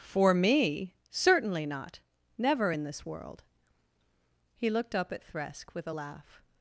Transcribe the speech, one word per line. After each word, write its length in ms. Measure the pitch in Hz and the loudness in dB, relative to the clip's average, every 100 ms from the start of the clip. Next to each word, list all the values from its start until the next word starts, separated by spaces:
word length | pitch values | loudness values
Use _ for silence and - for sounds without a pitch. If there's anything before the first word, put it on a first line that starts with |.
"For 320 | - 196 190 | -4 4 6
me? 600 | 180 185 294 190 147 190 _ _ | 6 6 4 2 -2 -8 _ _
Certainly 560 | - 370 349 214 170 151 | 0 4 4 2 -4 -4
not! 320 | 139 170 - _ _ _ - | -6 -10 -16 _ _ _ -2
Never 340 | 247 285 202 | 0 2 0
in 140 | 156 | -2
this 220 | 147 - 165 | -6 -10 -12
world." 380 | 156 - - _ _ _ _ _ _ _ _ _ _ _ _ | -12 -12 -16 _ _ _ _ _ _ _ _ _ _ _ _
He 140 | 233 | -2
looked 260 | 220 233 202 | -2 -2 -6
up 160 | 175 | -6
at 120 | - | -10
Thresk 500 | - 160 143 - - | -10 -10 -10 -12 -14
with 120 | 175 160 | -12 -10
a 80 | |
laugh. 500 | 156 143 147 - - _ _ | -10 -10 -14 -20 -20 _ _